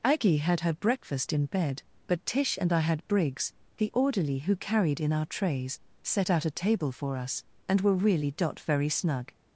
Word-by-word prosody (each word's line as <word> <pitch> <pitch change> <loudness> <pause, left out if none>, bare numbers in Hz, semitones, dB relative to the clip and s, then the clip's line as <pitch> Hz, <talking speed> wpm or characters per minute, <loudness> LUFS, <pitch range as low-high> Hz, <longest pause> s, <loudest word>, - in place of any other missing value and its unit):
Aggie 230 - +4
had 170 +3 +1
her 170 -1 +1
breakfast 165 - -1
in 145 -1 +2
bed, 145 -4 -2 0.2
but 180 0 -1
Tish 275 +1 +1
and 175 -1 +1
I 165 - +4
had 160 0 0
Briggs, 170 -10 0 0.2
the 215 -2 0
orderly 210 - +1
who 190 +9 +1
carried 195 -6 +1
in 155 -1 +1
our 155 0 0
trays, 140 -9 -2 0.2
set 195 -2 +1
out 165 -2 +2
a 160 - +1
table 175 -3 0
for 135 +1 -4
us, 125 0 -4 0.3
and 195 0 +4
were 200 0 +4
really 180 -7 +2
dot 160 +2 -2
very 145 -1 +1
snug. 140 -5 -1
165 Hz, 195 wpm, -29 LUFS, 145-195 Hz, 0.3 s, Aggie